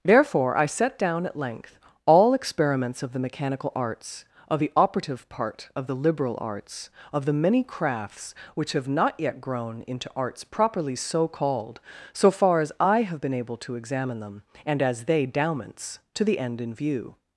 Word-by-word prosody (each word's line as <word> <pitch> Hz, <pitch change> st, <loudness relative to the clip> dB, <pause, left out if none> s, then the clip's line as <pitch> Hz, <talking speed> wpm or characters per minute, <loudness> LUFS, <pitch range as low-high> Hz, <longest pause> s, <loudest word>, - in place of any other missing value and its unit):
Therefore 220 Hz, -, +6 dB
I 155 Hz, -, +6 dB
set 235 Hz, -, 0 dB
down 180 Hz, -4 st, 0 dB
at -, -, -11 dB
length 125 Hz, -6 st, -8 dB, 0.3 s
all 190 Hz, +11 st, +10 dB
experiments 140 Hz, -, 0 dB
of 130 Hz, -3 st, -6 dB
the 135 Hz, -, -4 dB
mechanical 135 Hz, +1 st, -4 dB
arts, 120 Hz, -4 st, -5 dB, 0.2 s
of 155 Hz, -, 0 dB
the 150 Hz, -1 st, 0 dB
operative 170 Hz, -, +2 dB
part 110 Hz, -3 st, -7 dB
of 140 Hz, -2 st, -5 dB
the 135 Hz, -, -3 dB
liberal 140 Hz, -5 st, 0 dB
arts, 105 Hz, -3 st, -8 dB, 0.2 s
of 145 Hz, -1 st, -2 dB
the 150 Hz, -, +2 dB
many 185 Hz, +13 st, +4 dB
crafts -, -, -4 dB, 0.2 s
which 155 Hz, -1 st, -3 dB
have 140 Hz, -3 st, -1 dB
not 145 Hz, +3 st, +2 dB
yet 150 Hz, -4 st, -3 dB
grown 120 Hz, -3 st, -6 dB
into 125 Hz, -1 st, -7 dB
arts 130 Hz, -3 st, -4 dB
properly 200 Hz, -, 0 dB
so 165 Hz, +6 st, 0 dB
called, 130 Hz, -8 st, -3 dB, 0.3 s
so 200 Hz, -, +7 dB
far 190 Hz, -3 st, +4 dB
as 155 Hz, -, -1 dB
I 205 Hz, +6 st, +6 dB
have 170 Hz, -9 st, -5 dB
been 140 Hz, -2 st, -2 dB
able 120 Hz, -2 st, -5 dB
to 125 Hz, -, -9 dB
examine 120 Hz, 0 st, -4 dB
them 105 Hz, -1 st, -13 dB, 0.2 s
and 150 Hz, -1 st, 0 dB
as 120 Hz, -3 st, 0 dB
they 155 Hz, -5 st, +3 dB
dowments 145 Hz, -, -3 dB, 0.2 s
to 215 Hz, -, +1 dB
the 210 Hz, -1 st, +2 dB
end 120 Hz, -2 st, -5 dB
in 115 Hz, -1 st, -7 dB
view. 145 Hz, -5 st, -4 dB
140 Hz, 185 wpm, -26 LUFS, 125-165 Hz, 0.3 s, all